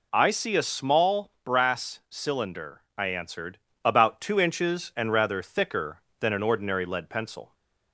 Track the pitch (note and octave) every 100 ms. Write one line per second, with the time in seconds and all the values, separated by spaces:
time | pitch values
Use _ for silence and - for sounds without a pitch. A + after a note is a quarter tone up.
0 | _ G#2+ D#3+ G#3+ A#3 F#3 C3 - C3+ D3+
1 | F3+ G3+ G3+ _ - B2+ B2+ B2 - -
2 | _ - D3+ C#3 G2+ E2+ D2+ C#2+ _ -
3 | G2 F2+ E2+ - E2+ G2 _ _ A#2 A2+
4 | A2 - - G#3 F3 - F3 F3 - -
5 | A2+ A2 G#2+ G2 - - F#3 G2+ D2+ D#2
6 | _ _ A2+ G2+ G#2+ A2 G2+ F#2+ F2 F2+
7 | E2 A2+ A2+ - - _ _ _ _